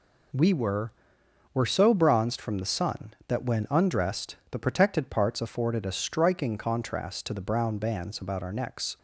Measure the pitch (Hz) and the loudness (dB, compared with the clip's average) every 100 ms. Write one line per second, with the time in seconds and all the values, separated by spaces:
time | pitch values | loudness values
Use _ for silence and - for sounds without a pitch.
0 | _ _ _ 127 180 165 110 101 117 _ | _ _ _ 2 4 4 2 0 -4 _
1 | _ _ _ _ _ 131 123 - 214 202 | _ _ _ _ _ 0 0 4 4 6
2 | 160 117 113 - - 101 98 - 175 - | 6 6 2 -4 -4 -4 -2 -2 -2 -2
3 | 107 - - 120 123 113 104 151 190 113 | -12 -18 -4 -2 0 0 2 2 2 2
4 | 90 - - - _ 127 - - 202 - | 0 -2 -10 -16 _ -4 -2 2 2 2
5 | 131 - 104 - 117 - 117 113 98 - | -2 0 0 0 -6 -2 -2 -2 -4 -6
6 | - - 170 180 131 104 113 117 - 85 | -4 2 2 2 -2 -2 -2 -2 -2 -6
7 | - - - 101 95 113 113 107 110 101 | -6 -10 -6 -6 -2 0 0 -2 -2 -2
8 | 107 - 98 95 92 107 127 - - - | -6 -8 -6 -4 -4 -6 -8 -8 -10 -10